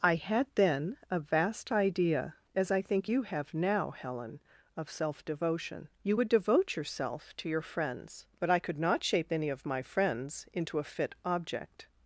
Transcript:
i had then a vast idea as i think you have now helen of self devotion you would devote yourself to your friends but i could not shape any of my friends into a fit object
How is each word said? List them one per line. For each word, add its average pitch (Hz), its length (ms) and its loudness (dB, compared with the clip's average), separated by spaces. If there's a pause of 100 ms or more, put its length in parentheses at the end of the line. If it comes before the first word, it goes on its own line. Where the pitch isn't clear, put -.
i 175 120 4
had 214 400 -2
then 170 420 2 (140)
a 180 80 0
vast 165 520 0
idea 180 640 2 (200)
as 185 160 2
i 190 100 4
think 196 280 0
you 247 160 2
have 156 300 -4
now 170 380 0
helen 127 480 -8 (380)
of 156 120 -8
self - 360 -4
devotion 165 640 -4 (160)
you 208 120 2
would 226 140 2
devote 233 480 4
yourself 139 640 -6
to 170 100 -6
your 160 140 0
friends - 640 -4 (120)
but 175 120 0
i 175 80 6
could 156 200 -4
not 170 240 2
shape 170 300 0
any 156 160 0
of 135 160 -4
my 131 160 0
friends 139 720 -2
into 165 260 -2
a 143 60 -2
fit - 300 -4 (100)
object - 640 -4 (160)